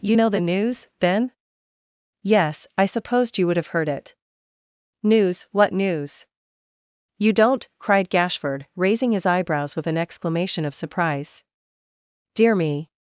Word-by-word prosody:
'You 220 +2 +3
know 225 0 +5
the 200 -3 0
news, 200 +8 -1
then? 205 +8 +1 0.9
Yes, 195 -8 +2
I 195 - +5
supposed 235 +3 -1
you 185 -2 +2
would 175 0 0
have 170 - -2
heard 165 -3 -1
it.' 150 - -6 0.9
'News! 210 -5 +3
what 205 -2 +4
news?' 170 -7 -3 0.9
'You 215 +1 +3
don't?' 225 +5 +3
cried 195 -3 +2
Gashford, 155 -7 -1
raising 220 +7 +2
his 195 -4 0
eyebrows 165 -5 0
with 160 0 -6
an 165 0 -1
exclamation 170 0 -2
of 145 - -4
surprise. 160 -2 -4 0.9
'Dear 225 0 +5
me! 155 -3 -2
185 Hz, 140 wpm, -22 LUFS, 165-215 Hz, 0.9 s, know